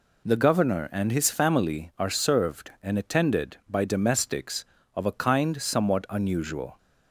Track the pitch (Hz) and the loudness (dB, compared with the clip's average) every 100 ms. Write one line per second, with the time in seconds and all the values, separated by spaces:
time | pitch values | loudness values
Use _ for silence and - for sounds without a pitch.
0 | _ _ 113 117 139 165 143 90 76 98 | _ _ 0 4 4 4 2 0 -2 -2
1 | 104 131 - - 151 151 85 78 85 - | 0 0 0 2 2 4 2 -2 -8 -4
2 | 95 - - 139 85 73 - - 95 101 | -4 0 2 2 2 -4 -18 -10 -4 -4
3 | - 160 165 95 69 - - 101 101 98 | 0 0 2 0 -2 -12 -4 -2 0 2
4 | 107 127 - - - - - _ _ - | 2 0 -2 -6 -8 -12 -12 _ _ -4
5 | 98 - 131 131 151 147 - 120 104 98 | -4 -2 0 2 0 -4 -2 0 0 0
6 | - 101 98 87 78 76 64 - _ _ | -2 -4 -2 -2 -2 -6 -8 -14 _ _
7 | _ | _